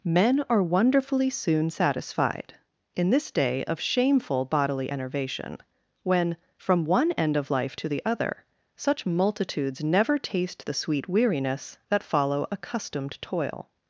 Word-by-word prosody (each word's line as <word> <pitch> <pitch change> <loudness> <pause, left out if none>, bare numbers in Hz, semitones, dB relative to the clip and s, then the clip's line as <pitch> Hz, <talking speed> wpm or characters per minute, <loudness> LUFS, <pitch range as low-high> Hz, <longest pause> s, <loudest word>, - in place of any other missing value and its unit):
Men 205 +11 +4
are 220 -5 +4
wonderfully 265 +9 +3
soon 160 -10 +1
satisfied, 165 - -1 0.4
in 180 +1 +2
this 285 +6 +2
day 130 0 0
of 165 -1 -4
shameful 250 - +2
bodily 140 -2 0
enervation, 135 -1 -5 0.5
when, 175 -2 +2 0.2
from 175 -4 +1
one 260 - +3
end 155 - 0
of 145 -1 -1
life 135 +1 -1
to 155 - -4
the 145 - -2
other, 230 +1 -2 0.3
such 285 -4 -1
multitudes 175 -7 -1
never 215 - +3
taste 180 -5 -4
the 145 - -3
sweet 145 +1 -1
weariness 165 - 0
that 205 -1 +2
follow 140 -4 0
accustomed 145 - -6
toil. - - -4
175 Hz, 140 wpm, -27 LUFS, 140-220 Hz, 0.5 s, Men